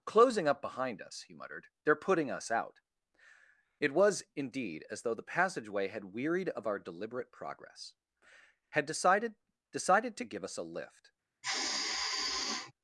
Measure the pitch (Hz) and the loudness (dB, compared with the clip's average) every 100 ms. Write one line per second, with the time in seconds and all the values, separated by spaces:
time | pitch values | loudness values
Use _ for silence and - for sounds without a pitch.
0 | - 208 254 208 151 135 104 - 127 107 | 4 8 8 6 2 2 -2 -4 -4 -6
1 | - - - 80 65 76 - _ - 151 | -12 -16 -16 -16 -14 -14 -16 _ 2 2
2 | - 170 139 87 - 113 76 _ _ _ | 4 2 2 -4 0 -2 -2 _ _ _
3 | _ _ - - _ _ _ _ 147 143 | _ _ -20 -20 _ _ _ _ 0 4
4 | 202 185 - - 135 135 110 76 73 104 | 4 4 -8 -8 -6 -4 -6 -8 -8 -6
5 | 117 110 - 160 185 170 110 101 98 107 | -4 -4 -4 0 0 -2 -4 -2 -2 -6
6 | 98 104 147 180 175 - 107 101 95 85 | -10 -6 -2 -2 -2 -4 -4 -4 -6 -10
7 | 110 123 - - 78 69 - - - _ | -8 -8 -10 -10 -12 -12 -16 -18 -18 _
8 | _ _ _ - - _ _ 151 147 156 | _ _ _ -20 -20 _ _ 0 0 2
9 | 185 202 226 - _ _ _ 135 - 196 | 4 6 2 -8 _ _ _ -4 4 4
10 | 240 208 113 101 92 - 85 82 67 _ | 4 -8 -8 -8 -6 -6 -6 -6 -10 _
11 | _ _ _ _ - - - - - - | _ _ _ _ -4 -2 -2 -2 -2 -2
12 | - - - - - - - _ | -2 -2 -2 -2 -4 -6 -8 _